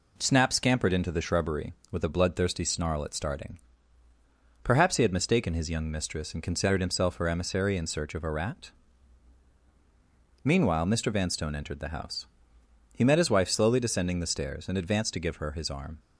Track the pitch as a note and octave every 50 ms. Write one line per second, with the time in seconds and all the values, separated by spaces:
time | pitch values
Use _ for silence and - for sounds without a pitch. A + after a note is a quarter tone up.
0 | _ _ _ _ - - C3+ C3 C3 - - - - B2+ B2+ B2 - F#2+ F2+ F2+
1 | F2 F2+ D#2 E2+ D#2+ - F2+ E2+ D#2+ E2 D#2 D2 D#2 E2 - _ _ _ - E2+
2 | - D#2+ D2+ F2+ F2+ F#2 E2 - F2+ F2+ - - F2 - - - E2+ E2 D#2 D2+
3 | C#2+ - - - - D2+ C#2+ B1+ - - - - _ _ _ _ _ _ _ _
4 | _ _ _ _ _ _ _ _ _ _ _ _ - - B2 C#3 F3 F3+ - -
5 | B2 G2 F2+ F2+ - - A#2 A#2+ - G2 E2 E2 D#2+ E2 E2 D#2+ D#2+ D#2 D#2 D#2
6 | - - - D#2 D2+ - - E2 - F#2+ E2+ - - G2 G2 F#2 F#2 F2+ - -
7 | F#2 F2+ - - F2 E2+ E2+ F2 E2+ - - F#2+ F#2+ G2+ G2 F2+ D#2+ D2+ - D2+
8 | D2+ D2 - E2+ D#2+ D#2+ D2+ D2+ E2 A2 E3+ - - - _ _ _ _ _ _
9 | _ _ - _ _ - - _ _ _ _ _ _ _ _ _ _ _ _ _
10 | _ _ _ _ _ _ _ _ _ C3 E3 F#3+ D3+ F#2+ D#2+ D#2+ E2 F#2 A2+ A#2
11 | - B2+ G#2+ G2+ F#2 F2+ - - E2+ D2+ D2 D2 D2 - D2+ C#2+ C#2+ C#2+ D2 C#2
12 | - - - - - _ _ _ _ _ _ - _ _ _ _ _ _ - -
13 | A#2 C3 D3+ E3 F3 - A2 G2 F2+ - - - G#2+ A2 A#2+ C3 A#2+ A2+ - G2
14 | F2+ F2+ F2+ F2 E2+ - - - D2 C#2 C#2 D2 - - F#2 G2 E2+ F2 G#2 G#2+
15 | A2 - - F#2 D#2+ E2+ D#2 - D#2+ D2+ D2 E2 D#2 - D2 C#2 C2+ D#2 D#2 D#2
16 | _ _ _